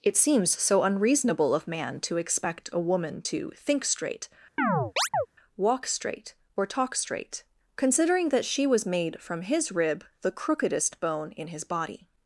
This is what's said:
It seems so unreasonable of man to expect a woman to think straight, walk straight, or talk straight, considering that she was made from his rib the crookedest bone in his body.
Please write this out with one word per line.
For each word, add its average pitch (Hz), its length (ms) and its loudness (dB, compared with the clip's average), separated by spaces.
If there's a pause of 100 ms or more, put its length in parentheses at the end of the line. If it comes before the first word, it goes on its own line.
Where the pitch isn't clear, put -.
It 202 140 4
seems 254 420 4
so 196 220 4
unreasonable 196 720 2
of 156 140 0
man 156 340 -6
to - 160 -4
expect - 560 -4
a 175 60 0
woman 170 420 0
to - 360 -4
think 285 260 0
straight, - 460 -4 (1300)
walk 240 280 0
straight, - 500 -6 (200)
or 196 100 0
talk 254 300 -2
straight, - 480 -6 (320)
considering 320 540 2
that 247 160 2
she - 200 0
was 247 200 2
made 175 360 -2
from 170 200 -8
his 269 300 -2
rib 165 340 0 (160)
the - 100 0
crookedest - 720 -2
bone 156 320 -4
in 160 160 -10
his 156 160 -10
body. 165 420 -6 (180)